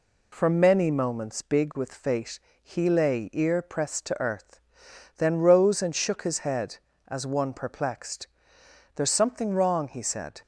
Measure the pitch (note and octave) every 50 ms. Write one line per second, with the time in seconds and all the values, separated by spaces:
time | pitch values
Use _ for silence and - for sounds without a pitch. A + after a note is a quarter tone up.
0 | _ _ _ _ _ _ - - F3+ E3 E3 E3+ F3 F#3 G3 F#3+ F3 D#3+ D3 C#3
1 | B2+ B2 A#2+ A#2 A2 A2 - - - _ D3 D3 D3+ D3+ - C#3 C3 B2 - -
2 | - C#3 B2 A#2 A2+ - - - _ _ _ _ _ - - F3 E3+ F3 F3 E3+
3 | D#3 C#3+ C3 A#2 G#2+ F#2+ - D3+ D#3 D#3+ E3+ F3 F3 _ - D#3+ D3+ - - -
4 | _ - - - B2+ A#2+ G#2+ G2 _ _ - _ _ _ _ _ - - - -
5 | - - _ - E3 D#3+ E3 E3 E3 F3 F3+ F#3 F#3+ G3+ G3+ - F#3+ F3 D#3 -
6 | - - G3 - - F#3+ D#3 - - D3 C3+ B2 G#2+ G2 - - _ _ _ _
7 | _ - - C3+ B2+ C3+ C#3 C#3+ C#3 C3+ B2+ - - A#2+ - - D3 C3 A2+ -
8 | - - - - - _ _ _ _ _ _ _ - - - - _ _ _ -
9 | D3 - - - G#3+ B3 B3 - A#3 G#3 F#3+ F#3 F#3 F#3 F3+ E3 D3 C3 - B2+
10 | G#2+ - - A2 F2 D2 _ - _